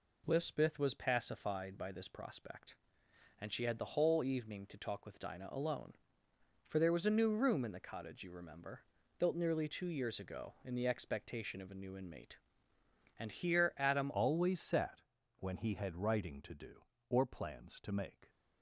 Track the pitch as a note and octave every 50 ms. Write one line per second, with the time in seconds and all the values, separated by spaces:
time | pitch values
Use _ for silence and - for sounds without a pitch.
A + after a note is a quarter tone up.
0 | _ _ _ _ - - E3 E3+ - - - - D3+ D#3 - - C#3+ C#3 C3 -
1 | - C3+ B2 A#2+ - - A2+ - - G#2+ G2 F#2+ F#2+ F#2+ G2 - F#2+ F#2+ F#2 F#2+
2 | F#2+ - - - - - - - _ - - - - - - _ _ _ _ _
3 | _ _ _ - - - _ _ G#2 G#2+ - - A#2+ A#2+ A#2 A#2 A#2+ - - D3
4 | D3+ D#3+ E3 D#3+ C3 C3+ C3+ B2+ A#2 A2 G#2+ G2 G2 - - G#2 - A2+ G2+ G2+
5 | - G#2 - - - F#2 E2+ F2+ F#2+ - - C3+ C#3+ D#3+ D3 - G#1 G1+ - _
6 | _ _ _ _ _ _ _ _ _ _ _ _ _ - - D#3 D#3+ E3+ E3+ E3+
7 | E3 G#3+ G#3+ A3 A3+ A3 G#3+ G#3 C4 C4+ G#3 C#3 B2 A2 F2+ F2+ - - - F2+
8 | - E2 - - - F2+ F2 F2 E2+ D#2+ D#2 E2+ E2+ F#2 A2+ - _ _ _ _
9 | _ _ _ _ F3 F3 C3+ F3 E3+ E3 E3 D#3 D#3 D3 - - F#3 F3+ E3 C#3
10 | B2+ A#2 - - G2 - - B1+ - F#2 - - - C3 B2 B2 B2 B2 A#2+ -
11 | - _ A2+ G#2+ _ - - A#2 G#2+ - - G2 F#2+ F#2 G2 F#2+ F#2+ F#2+ F#2+ F#2+
12 | F#2+ F2 D#2 B1 A#1 _ - - _ _ _ _ _ _ _ _ _ _ _ _
13 | _ _ _ - A2+ A2 - - - F3 E3+ F3 F3 - - - C#3 C#3 C#3 C#3
14 | C#3 C#3 - - A2 C3 D#3 E3 F3+ F#3 F#3+ F3 - - - C#3+ - - - -
15 | _ _ _ _ _ _ _ _ - F#2+ F2+ - - A2 G2+ - G#2 F#2+ E2 F2
16 | G2 G#2+ A2 A2 F2 E2+ C#2 C#2+ - - - D2 - - F#2 - - _ _ _
17 | _ _ A#2+ B2 C3+ B2 - - F#2+ D#2 C#2 A#1+ B1+ - - - - - G2+ G2+
18 | F#2 - - _ - _ _ _ _ _ _ _